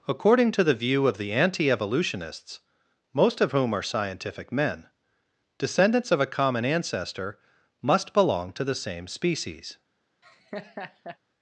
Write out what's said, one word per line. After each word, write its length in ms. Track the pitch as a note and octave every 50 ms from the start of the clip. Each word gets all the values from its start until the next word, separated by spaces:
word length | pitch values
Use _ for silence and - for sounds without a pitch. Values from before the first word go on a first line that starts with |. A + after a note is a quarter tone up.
| _
According 440 | - - - - G3+ A#3 B3 B3 A3+ A3
to 100 | - F#3
the 100 | D#3 C3
view 320 | G#2 A#2 B2 C3+ C#3 C#3
of 120 | C3 G2+
the 140 | - G#2 G2+
anti 380 | G#2 B2 D#3 F#3+ F3+ - D#3+ C#3
evolutionists, 920 | B2 G#2 A2 G2+ A#2 D3 - - - G2 E2+ D#2+ - - _ - - - _ _ _ _ _ _ _ _ _ _
most 280 | _ C3+ F3 A#3+ A3+ -
of 120 | A3 C#3+
whom 220 | C3+ C#3 C3 A#2 G#2+
are 80 | F#2+
scientific 720 | F#2 - - A2 G#2 G2 F#2 F#2 - G#2 - - G#2 -
men, 360 | A#2+ C3+ D3+ B2+ E2 E2 D#2+ _ _ _ _ _ _ _ _ _ _ _ _ _ _ _
descendants 520 | C#3 C3+ - - F#3 G#3+ A3+ B3 A#3 -
of 100 | F3+ C#3+
a 60 | C3+
common 380 | C3+ - - C#3 C3+ B2+ A2+ A#2
ancestor 760 | C3 D#3 E3+ E3 - - G2 F2 - - - F#2 G2+ - _ _ _ _ _ _ _ _ _
must 320 | - C3 D#3+ F#3+ - - _
belong 380 | G#3+ G3 D3+ G2+ F2 F2 F#2 -
to 100 | - C#3
the 100 | C3+ C3
same 340 | - - G#2+ F2 E2+ F2 G2+
species. 680 | - - - F3 D#3+ - - F#2+ D#2+ D2+ - - - _ _ _ _ _ _ _ _ _ _ - _ _ _ _ - G#3 G3+ - _ G#3 F#3 F3 _ _ _ F3 E3 _ _ _ _ _